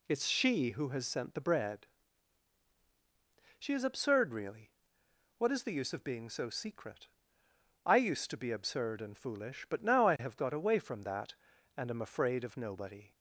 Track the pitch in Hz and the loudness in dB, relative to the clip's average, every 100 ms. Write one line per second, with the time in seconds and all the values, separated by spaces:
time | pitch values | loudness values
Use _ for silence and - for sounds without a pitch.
0 | - 139 - - 254 220 123 104 143 135 | -2 -2 0 2 4 4 2 0 -2 -2
1 | 120 135 123 - 160 160 104 104 - _ | -2 -4 -4 -4 2 2 2 -4 -12 _
2 | _ _ _ _ _ _ _ _ _ _ | _ _ _ _ _ _ _ _ _ _
3 | _ _ _ _ _ _ - 277 262 - | _ _ _ _ _ _ -2 0 0 0
4 | - 269 190 113 98 107 110 _ _ _ | 4 6 6 0 -6 -10 -20 _ _ _
5 | _ _ _ _ 233 269 - 156 123 131 | _ _ _ _ 0 0 -2 -4 -4 -6
6 | 143 120 113 - 120 - 214 - 110 - | -4 -6 -6 -6 -6 -6 -8 -10 -14 -14
7 | - _ _ _ _ _ _ _ - 220 | -20 _ _ _ _ _ _ _ 6 6
8 | 233 143 - 107 123 107 - 139 113 107 | 6 0 -4 -4 -2 -2 -4 -2 -2 -2
9 | 104 104 131 104 110 131 - 165 208 254 | -8 -8 -8 -6 -8 -10 -6 -2 4 6
10 | 214 151 120 - 131 147 196 202 - 113 | 6 4 -2 -2 -2 0 2 2 0 -6
11 | 104 98 - - _ _ _ - 123 117 | -4 -4 -6 -14 _ _ _ -8 -6 -4
12 | 110 - 127 127 120 - 113 95 98 101 | -6 0 2 0 -4 -6 -6 -6 -10 -10
13 | 104 _ | -20 _